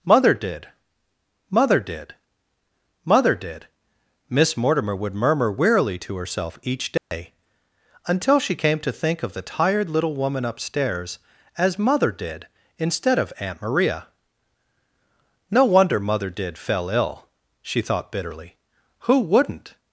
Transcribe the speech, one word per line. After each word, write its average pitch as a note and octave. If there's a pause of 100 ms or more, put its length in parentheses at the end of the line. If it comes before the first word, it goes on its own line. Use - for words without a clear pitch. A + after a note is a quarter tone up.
"Mother F#3+
did" G2 (840)
"mother G#3+
did" E2 (880)
"mother G3
did," E2+ (640)
Miss D3
Mortimer A#2+
would F#2+
murmur A#2+
wearily C3
to -
herself F2+
each B2+
day, - (720)
until F#3
she G#3
came D3+
to C#3+
think D#3+
of G#2
the F#2+
tired F#3+
little D#3
woman C3+
upstairs A2+ (380)
as F#3
"Mother G#3+
Did" E2 (300)
instead F#3
of G2+
"Aunt F#2+
Maria." A#2 (1400)
"No B3+
wonder F#3
'Mother G2+
Did' F2
fell F#2
ill," G2 (320)
she -
thought -
bitterly. E2+ (500)
"Who C4+
wouldn't!" F#3 (180)